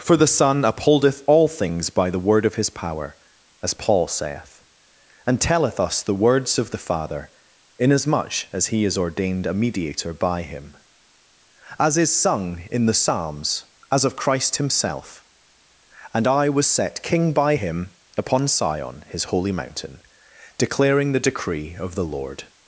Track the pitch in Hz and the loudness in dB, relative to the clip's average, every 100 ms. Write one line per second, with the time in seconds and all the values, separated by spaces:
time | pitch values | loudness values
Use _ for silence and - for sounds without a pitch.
0 | - 165 156 - 143 139 113 - - 147 | 4 4 6 4 4 4 2 2 4 6
1 | 139 131 - 156 156 - 90 85 82 - | 4 2 4 6 4 0 -4 -2 -2 0
2 | 92 90 92 107 104 - 104 - 85 78 | 0 0 4 4 4 -2 -4 -4 -6 -6
3 | 71 - _ _ _ _ 90 - - 98 | -8 -12 _ _ _ _ -8 -4 2 2
4 | 80 - 76 69 - - _ _ _ _ | 2 -2 -6 -8 -14 -20 _ _ _ _
5 | _ _ - 123 - 170 131 - 87 - | _ _ -2 0 2 2 0 0 -2 -2
6 | - 98 113 131 131 - 117 104 - 82 | -2 2 4 4 0 -2 -2 -8 -4 -4
7 | 78 73 73 _ _ _ _ - 127 143 | -4 -8 -10 _ _ _ _ 0 2 2
8 | 147 139 - - - 92 - 110 101 98 | 2 -2 -2 -8 -6 -4 -2 0 0 0
9 | 87 82 95 92 92 95 120 101 78 71 | -2 -2 -2 -2 -2 -2 -2 -2 -4 -6
10 | 85 80 92 87 76 71 73 - _ _ | -8 -2 -2 -2 -6 -12 -14 -20 _ _
11 | _ _ _ _ _ _ - - 156 151 | _ _ _ _ _ _ -20 0 0 2
12 | 160 - 196 131 90 87 85 123 113 107 | 2 2 0 0 -4 -6 -6 0 2 2
13 | - 120 80 76 73 - - _ _ 135 | 0 -2 -4 -6 -6 -6 -10 _ _ 0
14 | 131 - - 131 - - 143 - 98 69 | 0 0 -2 0 -2 -2 -2 -2 -2 -6
15 | - - _ _ _ _ _ _ _ - | -12 -20 _ _ _ _ _ _ _ -20
16 | - 113 120 139 147 143 139 - 98 - | -6 0 2 2 2 2 0 0 -2 -4
17 | - 170 165 147 143 147 92 82 92 _ | -2 0 2 2 2 0 0 -4 -6 _
18 | _ - - 131 139 - 92 76 62 64 | _ -8 0 0 2 0 -2 -2 -8 -12
19 | - 85 - 92 95 92 64 - - 67 | -12 -8 -2 0 0 -4 -6 -10 -12 -16
20 | _ _ _ - - - 120 - 139 139 | _ _ _ -20 -20 -4 -2 2 2 4
21 | 143 131 131 - - 80 76 85 90 95 | 2 0 0 -2 -4 -4 -6 -8 -6 -4
22 | 82 71 67 69 - _ | -4 -4 -8 -12 -16 _